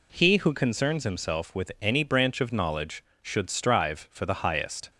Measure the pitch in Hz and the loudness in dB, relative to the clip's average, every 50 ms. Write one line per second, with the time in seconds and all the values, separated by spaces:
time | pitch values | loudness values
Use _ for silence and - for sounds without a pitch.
0 | _ _ - - 170 175 202 196 - 165 143 - 139 123 110 - 139 143 160 156 | _ _ 0 4 6 6 6 6 4 2 2 2 0 0 2 2 0 0 0 0
1 | 123 110 92 87 - - 80 80 85 - - 95 92 - - - 104 104 123 147 | -2 -4 -4 -2 -4 -2 -2 -2 -4 -4 -4 -6 -6 -6 -8 -6 -4 -2 0 0
2 | 151 139 135 131 131 127 127 - 135 117 120 107 90 80 78 76 78 78 - - | 0 2 2 2 2 2 0 -2 -4 -2 0 -2 -2 0 -2 -4 -6 -8 -10 -16
3 | _ _ _ _ _ - - 110 92 90 - - - 123 120 101 82 76 78 - | _ _ _ _ _ -4 -2 -2 -2 -2 -6 -2 2 2 2 2 2 0 -4 -6
4 | - _ _ - 98 87 95 - - 90 82 73 71 - - - - - _ | -12 _ _ -6 -2 -2 -2 0 0 0 0 0 -2 -4 -8 -12 -12 -14 _